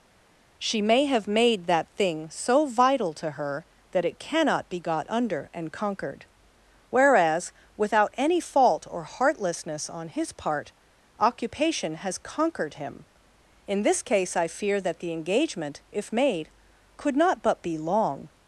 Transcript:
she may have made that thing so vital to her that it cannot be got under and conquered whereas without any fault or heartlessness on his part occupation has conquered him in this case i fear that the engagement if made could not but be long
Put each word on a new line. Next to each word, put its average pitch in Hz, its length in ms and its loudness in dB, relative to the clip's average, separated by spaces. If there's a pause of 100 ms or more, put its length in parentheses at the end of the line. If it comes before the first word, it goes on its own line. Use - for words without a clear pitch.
(600)
she 226 200 -2
may 226 240 4
have 240 240 0
made 220 380 2
that 165 280 0
thing 160 340 -2
so 285 380 2
vital 247 480 2
to 156 160 -6
her 143 340 -6 (280)
that 175 120 2
it 160 140 -4
cannot 269 500 0
be 180 120 -6
got 160 280 -2
under 208 440 -2
and 160 180 -8
conquered 196 540 -6 (640)
whereas 190 640 4 (240)
without 208 400 2
any 311 240 2
fault 220 500 4
or 165 140 -6
heartlessness 170 840 -2
on 165 200 -10
his 302 260 -6
part 151 400 -4 (460)
occupation 233 800 0
has 185 200 -6
conquered 285 560 -4
him 135 320 -12 (600)
in 202 160 -2
this 339 180 2
case 190 360 0
i 175 100 2
fear 202 340 -2
that 180 200 -4
the 170 120 -6
engagement 165 760 -4
if - 220 -8
made 220 380 0 (460)
could 285 200 -2
not 320 260 2
but - 220 0
be 170 120 -4
long 160 540 -2 (180)